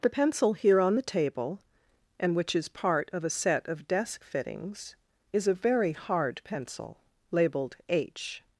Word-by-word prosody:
The 245 - +5
pencil 285 -3 +3
here 195 -2 +6
on 190 +2 +4
the 255 - +2
table, 160 - -2 0.6
and 175 -2 +2
which 175 -1 0
is 165 -2 0
part 165 -5 0
of 180 -2 -5
a 165 - 0
set 160 - +1
of 165 0 -7
desk 200 +5 -1
fittings, 170 +9 -7 0.4
is 205 0 +1
a 195 - +6
very 225 -2 +2
hard 155 - -2
pencil, - - -9 0.3
labeled 160 -7 +1
H. - - -2
180 Hz, 160 wpm, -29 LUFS, 165-205 Hz, 0.6 s, here